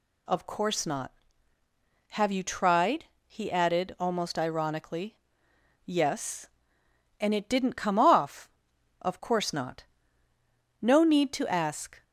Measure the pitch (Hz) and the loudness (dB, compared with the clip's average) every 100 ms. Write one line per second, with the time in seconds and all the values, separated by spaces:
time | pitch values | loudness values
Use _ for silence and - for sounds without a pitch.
0 | _ _ - 175 - - 214 208 170 139 | _ _ -6 -6 -4 -4 -4 -2 -4 -6
1 | 127 _ _ _ _ _ _ _ _ _ | -8 _ _ _ _ _ _ _ _ _
2 | _ - 208 190 185 - 190 170 185 320 | _ -2 0 0 -4 0 4 4 2 -2
3 | - _ _ - 208 180 170 170 185 - | -8 _ _ -10 -4 0 2 2 -2 -4
4 | 180 175 170 - 160 160 156 156 - 165 | -4 -2 -4 -2 -2 -2 -4 -6 -8 -10
5 | 208 _ _ _ _ _ _ _ - 175 | -10 _ _ _ _ _ _ _ -6 0
6 | 147 - - - - _ _ _ _ _ | 0 0 -8 -12 -16 _ _ _ _ _
7 | _ _ 208 214 202 262 254 - 220 196 | _ _ -2 -2 0 -2 -2 -2 -2 4
8 | 302 240 143 - - _ _ _ _ _ | 6 6 2 -12 -20 _ _ _ _ _
9 | 180 - - 226 - 156 127 - _ _ | -6 -6 -2 -2 -2 -6 -8 -12 _ _
10 | _ _ _ _ _ _ _ _ 214 294 | _ _ _ _ _ _ _ _ 4 6
11 | 330 294 285 - 277 175 156 - - - | 6 4 2 -2 -2 0 -2 -6 -14 -18
12 | _ | _